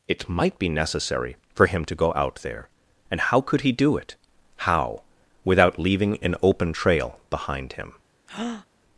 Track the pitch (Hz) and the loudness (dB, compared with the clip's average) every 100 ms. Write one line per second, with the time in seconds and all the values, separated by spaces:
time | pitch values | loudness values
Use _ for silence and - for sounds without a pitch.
0 | - 82 - 90 170 - 90 78 80 78 | -4 -6 -4 -2 -2 -2 -2 -2 -2 -4
1 | - 65 62 - _ - 92 87 78 80 | -4 -4 -6 -12 _ 2 2 2 -4 0
2 | 82 71 69 - 67 57 - _ _ _ | 0 0 -2 -4 -12 -12 -16 _ _ _
3 | _ 87 - 123 - 143 139 120 143 107 | _ -4 2 2 2 0 0 2 2 0
4 | - - _ _ _ - - 82 62 55 | -6 -20 _ _ _ -6 0 0 0 -6
5 | _ _ _ _ 95 92 90 - 85 95 | _ _ _ _ 2 6 6 4 0 2
6 | 101 107 92 87 95 - 87 78 101 80 | 0 0 -4 2 2 4 -2 0 2 2
7 | 62 - _ - - 67 65 - - - | 0 -10 _ -6 -4 -8 -8 -12 -14 -18
8 | _ _ _ 202 233 220 - _ _ | _ _ _ -10 -10 -10 -16 _ _